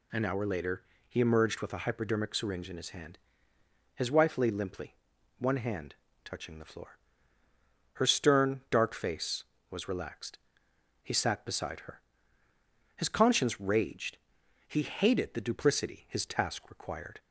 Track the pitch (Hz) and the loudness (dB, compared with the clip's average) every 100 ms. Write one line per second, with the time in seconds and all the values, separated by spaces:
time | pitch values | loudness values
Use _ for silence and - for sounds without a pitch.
0 | _ 113 104 98 104 90 87 92 _ _ | _ -4 -2 -2 -2 -2 -2 -6 _ _
1 | _ 120 120 117 113 - 104 92 - - | _ 2 4 4 4 0 -6 -4 -4 -4
2 | 107 110 107 - 107 90 87 87 - 92 | -2 -2 -2 -4 -4 -4 -8 -10 -10 -12
3 | 80 90 _ _ _ _ _ _ _ - | -14 -16 _ _ _ _ _ _ _ -6
4 | 123 151 160 - 120 101 95 - 82 _ | 2 4 4 4 0 0 -4 -6 -12 _
5 | _ _ _ _ 123 135 117 92 71 - | _ _ _ _ 0 0 -2 -4 -8 -18
6 | _ _ - 90 - 80 78 - - - | _ _ -12 -12 -12 -14 -14 -14 -16 -18
7 | _ _ _ _ _ _ _ _ _ - | _ _ _ _ _ _ _ _ _ 0
8 | 131 - 151 139 135 135 _ 120 113 - | 2 6 6 6 4 -2 _ 4 4 0
9 | 95 80 - - - _ _ 90 - 92 | -4 -4 -6 -8 -12 _ _ -10 -6 -6
10 | 78 - - - _ _ _ _ _ _ | -6 -10 -14 -16 _ _ _ _ _ _
11 | - 120 120 107 - - 71 80 - - | -4 0 0 -2 -4 -6 -6 -8 -14 -18
12 | _ _ _ _ _ _ _ _ _ - | _ _ _ _ _ _ _ _ _ -6
13 | - - 226 233 123 - 95 107 78 - | -4 4 6 6 0 -2 2 2 0 -6
14 | - - _ _ _ _ _ 151 135 - | -10 -10 _ _ _ _ _ -4 -4 2
15 | 208 220 - 120 110 - 147 - - - | 4 4 0 -4 -4 2 2 4 -4 -8
16 | - - - - 92 - - - - 80 | -6 -6 -2 -2 -2 -4 -14 -14 -8 -8
17 | - - _ | -10 -16 _